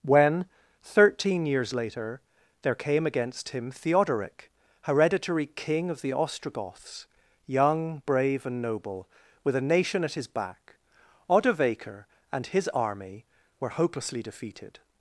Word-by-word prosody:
When, 145 +6 +6 0.4
thirteen 195 -4 +5
years 130 -3 0
later, 115 +1 -5 0.4
there - - +1
came 150 +1 +1
against 125 -5 -3
him 130 -1 -7
Theodoric, 165 - 0 0.3
hereditary 160 +1 +3
King 155 +3 -3
of 155 -6 -7
the 135 - -2
Ostrogoths, 155 +2 -5 0.4
young, 150 +3 +2
brave, 135 -1 +1
and 125 -1 -5
noble, 100 -5 -6 0.3
with 140 -1 +1
a - - +2
nation 170 +6 +2
at 155 -1 -3
his 145 -7 -6
back, - - -8 0.5
Odovaker 125 - +2 0.3
and 130 -3 -4
his 190 0 0
army 105 -3 -4 0.3
were - - -4
hopelessly 140 -7 -2
defeated. 110 -1 -13
140 Hz, 125 wpm, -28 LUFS, 120-160 Hz, 0.5 s, When